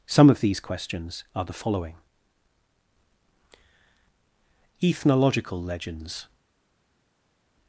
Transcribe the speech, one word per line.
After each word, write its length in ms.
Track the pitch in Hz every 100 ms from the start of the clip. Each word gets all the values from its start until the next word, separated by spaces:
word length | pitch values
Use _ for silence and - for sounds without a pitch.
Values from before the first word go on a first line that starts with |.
Some 240 | - - 147
of 120 | 117
these 180 | 107 98
questions 640 | - 90 - 92 85 - -
are 100 | 98
the 80 | 87
following: 420 | 90 113 98 82 82 _ _ _ _ _ _ _ _ _ _ _ _ _ _ _ - _ _ _ _ _ _ _ _ _ _ _ _
ETHNOLOGICAL 800 | 180 156 151 131 135 120 - 90
LEGENDS. 680 | 87 87 - 80 80 - - _ _ _ _ _ _ _ _ _ _ _ _ _